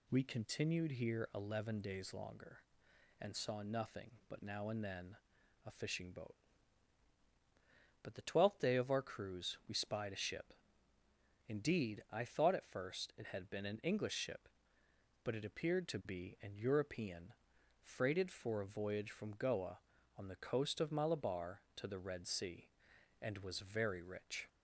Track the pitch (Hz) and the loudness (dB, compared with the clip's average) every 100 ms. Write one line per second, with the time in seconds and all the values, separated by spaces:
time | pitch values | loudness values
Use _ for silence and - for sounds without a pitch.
0 | _ 127 131 123 107 - 156 165 160 127 | _ 4 4 -2 -2 2 4 4 2 2
1 | 117 113 113 101 101 107 110 107 98 95 | 2 2 0 -2 -2 -2 0 -2 -2 -4
2 | 95 98 104 110 - - _ _ - - | -6 -6 -8 -10 -14 -16 _ _ -20 -20
3 | - _ 104 101 - 107 104 113 107 - | -20 _ -6 -4 -4 -2 -2 0 -2 -6
4 | - 120 _ - 101 104 104 113 104 92 | -12 -18 _ -8 -6 -2 0 0 -2 -4
5 | 90 107 _ _ _ _ 107 - 107 - | -8 -12 _ _ _ _ -16 -6 -4 -4
6 | 90 101 - - _ _ _ _ _ _ | -6 -10 -12 -16 _ _ _ _ _ _
7 | _ _ _ _ _ _ _ - - _ | _ _ _ _ _ _ _ -20 -20 _
8 | - 117 - 160 196 - 131 127 127 135 | -12 -8 2 8 8 6 4 4 4 2
9 | 131 - 98 90 87 - - 104 - 104 | 0 -6 -4 -4 -6 -8 -4 -4 0 -2
10 | 104 95 - - - - _ _ _ _ | -2 -2 -4 -4 -10 -18 _ _ _ _
11 | _ _ _ _ - 104 123 180 117 104 | _ _ _ _ -6 0 4 4 4 -2
12 | - 110 123 - 160 190 - 101 92 - | -6 -4 -2 6 6 6 -2 -6 -4 -6
13 | - - - 98 90 98 101 107 156 208 | -8 -8 -6 -6 -4 -4 -2 0 0 2
14 | 110 - - - - _ _ _ _ _ | 2 0 -4 -6 -12 _ _ _ _ _
15 | _ _ - 110 104 - 165 185 175 107 | _ _ -4 -2 -4 -2 2 2 2 -4
16 | - 92 92 - 104 101 117 147 143 - | -2 -4 -4 -8 -10 0 4 4 4 -2
17 | 107 85 90 - _ - - _ - - | -4 -4 -12 -18 _ -20 -20 _ -20 2
18 | 127 165 190 - 120 107 98 107 104 104 | 4 4 2 -2 0 0 0 0 2 0
19 | 104 - 107 107 131 110 90 95 _ - | -2 -6 -8 0 2 2 0 -8 _ -20
20 | _ - 98 92 - 123 147 - 156 151 | _ -12 -10 -8 0 2 2 0 0 2
21 | 151 160 117 90 87 104 _ - 104 98 | 2 2 2 0 -2 -8 _ -10 -6 -4
22 | 92 90 87 - 95 82 - _ - - | -4 -4 -4 -2 -2 -6 -16 _ -20 -20
23 | - _ 117 98 98 87 95 110 110 90 | -20 _ -6 -4 -6 -8 -4 2 2 0
24 | 87 90 _ - - _ | -6 -12 _ -8 -8 _